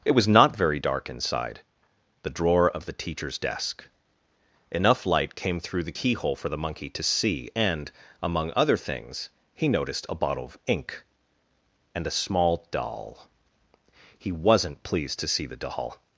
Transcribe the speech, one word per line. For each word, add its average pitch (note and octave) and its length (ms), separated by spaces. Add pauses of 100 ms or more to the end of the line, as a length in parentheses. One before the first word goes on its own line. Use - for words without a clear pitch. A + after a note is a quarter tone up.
It - 80
was A#2+ 160
not A2+ 280
very D#2+ 240
dark C2+ 320
inside A#1+ 520 (600)
the - 80
drawer E2+ 380
of - 160
the - 80
teacher's - 460
desk. - 520 (840)
Enough G2 360
light D2+ 280
came F2 260
through F2+ 220
the D#2+ 100
keyhole D#2 460
for - 120
the D2 80
Monkey D#2 340
to - 120
see, C#2+ 540
and, E2+ 340 (320)
among E2 340
other C#3+ 200
things, B1 540 (240)
he D#3 140
noticed C#2+ 400
a - 60
bottle C#2+ 320
of - 200
ink - 380 (920)
and F2 120
a F#2 60
small F2 580
Doll. D2+ 580 (920)
He F#2+ 140
wasn't F2 520
pleased D2+ 360
to - 80
see - 180
the B1 100
Doll. C2 440 (180)